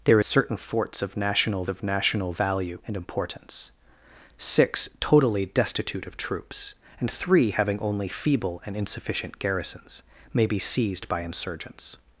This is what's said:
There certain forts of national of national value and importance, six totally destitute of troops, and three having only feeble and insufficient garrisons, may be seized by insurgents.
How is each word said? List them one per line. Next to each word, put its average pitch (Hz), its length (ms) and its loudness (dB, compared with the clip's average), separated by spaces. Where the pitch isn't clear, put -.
There 113 180 8
certain 113 340 2
forts - 440 -4
of 98 140 -6
national 101 520 0
of 95 140 -6
national 98 520 0
value 95 540 -2
and 107 80 -6
importance, - 760 -6
six - 520 2
totally 113 460 4
destitute - 600 -2
of - 100 -14
troops, - 580 -6
and 120 100 0
three 165 400 4
having 101 300 0
only 104 280 -2
feeble 101 560 -2
and 101 120 -6
insufficient - 600 -4
garrisons, - 640 -4
may 113 140 4
be 104 140 0
seized 101 500 2
by 87 140 -2
insurgents. - 760 -6